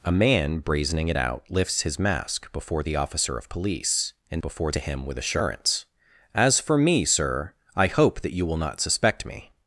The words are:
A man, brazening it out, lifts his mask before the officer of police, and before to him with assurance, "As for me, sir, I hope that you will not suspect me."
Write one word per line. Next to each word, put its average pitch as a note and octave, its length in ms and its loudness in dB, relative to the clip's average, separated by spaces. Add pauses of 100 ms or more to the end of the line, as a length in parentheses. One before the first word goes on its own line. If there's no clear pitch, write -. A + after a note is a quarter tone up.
A F2 80 0
man, F2 500 2
brazening D#2 480 0
it D#2+ 80 0
out, B1+ 340 -2
lifts - 320 0
his D2+ 180 -4
mask - 520 -2
before D#2+ 300 -4
the D2+ 140 -2
officer C#2 420 -2
of - 120 -10
police, - 640 -2 (160)
and E2 140 -4
before D#2 320 -4
to D2 80 -2
him C2+ 260 -6
with C2+ 120 -6
assurance, - 680 -2 (480)
"As B2+ 260 4
for D3+ 180 2
me, D3 260 4
sir, C#2+ 500 0 (220)
I F#2+ 120 4
hope - 320 4
that D2+ 120 -4
you F2+ 140 0
will E2 120 0
not D#2 220 -4
suspect - 460 0
me." - 260 -14 (140)